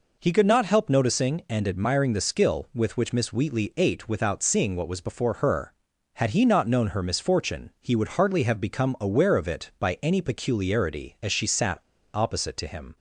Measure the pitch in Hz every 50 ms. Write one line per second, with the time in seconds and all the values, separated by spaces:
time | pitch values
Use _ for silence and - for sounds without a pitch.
0 | _ _ _ _ - 175 170 220 202 196 220 254 226 170 202 220 214 - 135 135
1 | 131 120 - - 131 127 147 170 - - 117 107 101 101 92 92 101 123 139 139
2 | 139 131 110 95 - - - - 202 143 80 73 - _ - 120 113 107 - -
3 | 117 - - 120 113 - - 110 147 156 127 113 104 - _ - 185 139 87 -
4 | - - 110 98 117 104 98 - - - - 214 160 104 90 87 85 80 92 90
5 | - 113 - - 123 117 107 - - 139 92 71 - - _ _ _ _ _ _
6 | _ _ _ - 123 107 107 190 254 247 208 175 113 110 123 123 113 101 - 101
7 | 90 90 90 - - - 185 170 - - - 67 62 - _ _ _ - 123 110
8 | 107 - - - 190 202 190 175 120 113 117 95 107 101 - - 131 131 127 -
9 | 104 98 98 127 175 202 165 98 78 85 80 71 - - _ _ - 92 90 -
10 | - 151 185 190 170 - 113 - - - 123 104 95 92 101 117 98 78 76 73
11 | 64 62 _ _ - 104 - - - 104 - - 120 98 82 - _ _ _ _
12 | _ _ - 104 110 - - - - 80 71 - - 78 - 78 67 64 - _